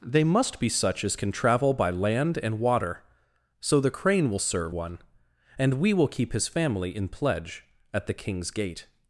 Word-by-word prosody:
They 155 +6 +3
must 230 +12 +2
be 120 - +1
such 105 -5 +1
as 100 - 0
can 100 - -3
travel 125 +6 +3
by 90 -9 +1
land 115 - 0
and 110 -3 -3
water, 120 -8 0 0.6
so 145 - +3
the 135 -1 +2
Crane 190 - +2
will 100 - -2
serve 90 -3 -1
one, 85 0 -8 0.6
and 135 0 +3
we 195 +11 +3
will 165 -8 +4
keep 125 -2 -4
his 110 -3 +1
family 105 - -2
in 95 -4 -4
pledge 90 - -4 0.3
at - - -3
the - - -3
King's 90 -4 -6
gate. 95 -7 -6
115 Hz, 190 wpm, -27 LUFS, 95-140 Hz, 0.6 s, will